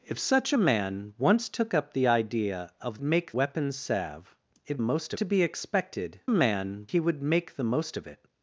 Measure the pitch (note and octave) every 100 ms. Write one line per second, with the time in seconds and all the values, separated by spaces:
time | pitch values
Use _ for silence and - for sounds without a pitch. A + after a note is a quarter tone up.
0 | - B2 - C4 C4 C#4 E3+ A2 G2 G2
1 | G#2 G#2 C#3 A3+ - - A3+ E3 - -
2 | B2+ A#2 A2 A2+ G#2 F#2 F2 _ A#2 G#2+
3 | C#3+ E3+ E3+ A#2+ C#3 D#3 C#3+ C#3 - G#2
4 | E2 D2+ F#2+ _ _ _ - C#3 A2+ D3
5 | - - F#3 G3 E3+ - - F#3+ - A2
6 | F2+ F#2 - G#3 B2 G2+ G2 G2+ G#2 F3
7 | D#3+ D3 C#3+ E3+ E3+ - A#2 C3 E3 -
8 | D2 D2+ _ _